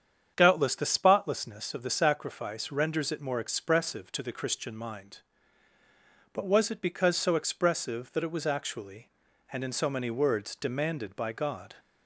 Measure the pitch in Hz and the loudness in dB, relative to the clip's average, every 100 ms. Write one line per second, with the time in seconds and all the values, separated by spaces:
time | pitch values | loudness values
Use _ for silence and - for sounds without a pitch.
0 | _ _ _ - 180 170 135 - 143 - | _ _ _ 6 8 8 0 0 -4 4
1 | 185 196 165 135 - 104 - 127 120 - | 6 6 4 -6 -8 -10 -10 -6 -6 2
2 | 160 147 135 - 110 110 - 139 156 156 | 2 2 -6 -8 -8 -8 -6 -2 0 0
3 | 143 160 139 123 107 - - 165 - 110 | -2 -4 -2 -4 -2 -6 2 2 2 -10
4 | 90 - 123 - 131 - 131 110 117 104 | -8 -6 -6 -4 -4 -4 -6 -8 -8 -10
5 | 101 - _ _ _ _ _ _ _ _ | -14 -20 _ _ _ _ _ _ _ _
6 | _ _ _ - 185 208 214 220 180 - | _ _ _ -8 4 4 4 -2 -4 2
7 | 180 175 - 160 - - 175 160 - 117 | 2 2 2 0 -2 2 2 2 -4 -6
8 | 127 160 160 165 156 143 - - 98 101 | -4 -4 -2 -2 -2 -2 -4 -10 -12 -16
9 | - _ _ _ _ 131 127 127 147 135 | -20 _ _ _ _ -6 -6 -2 -2 0
10 | 123 117 143 110 104 - 127 131 156 156 | -4 0 2 2 -4 -6 -4 -2 -2 -4
11 | 101 - 113 113 147 104 98 - _ _ | -8 -4 -6 -4 -6 -6 -14 -20 _ _